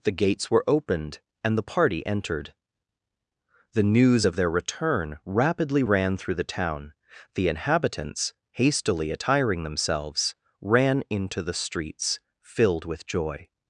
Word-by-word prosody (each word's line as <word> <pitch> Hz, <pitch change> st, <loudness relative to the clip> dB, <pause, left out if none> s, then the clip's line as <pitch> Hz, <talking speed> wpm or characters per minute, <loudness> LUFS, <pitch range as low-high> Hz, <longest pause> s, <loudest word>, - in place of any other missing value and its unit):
The -, -, +2 dB
gates 100 Hz, +2 st, 0 dB
were 115 Hz, -, +4 dB
opened 85 Hz, -, 0 dB, 0.2 s
and 110 Hz, 0 st, +1 dB
the 110 Hz, -, 0 dB
party 80 Hz, -4 st, +1 dB
entered. 105 Hz, -1 st, -4 dB, 1.2 s
The 110 Hz, -, +3 dB
news 120 Hz, +2 st, +6 dB
of -, -, +3 dB
their 90 Hz, -3 st, +2 dB
return 85 Hz, -, -2 dB
rapidly 140 Hz, -, +2 dB
ran 95 Hz, -5 st, +2 dB
through -, -, -4 dB
the -, -, -2 dB
town, 80 Hz, -4 st, -5 dB, 0.4 s
the -, -, 0 dB
inhabitants, -, -, -1 dB, 0.2 s
hastily 120 Hz, -, +1 dB
attiring 120 Hz, -, +1 dB
themselves, 75 Hz, -1 st, -1 dB, 0.3 s
ran 130 Hz, +6 st, +4 dB
into 95 Hz, -2 st, -3 dB
the 85 Hz, 0 st, -5 dB
streets, 80 Hz, -1 st, -2 dB, 0.2 s
filled 80 Hz, -2 st, +1 dB
with -, -, -8 dB
joy. 80 Hz, -2 st, -4 dB
100 Hz, 130 wpm, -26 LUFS, 80-120 Hz, 1.2 s, news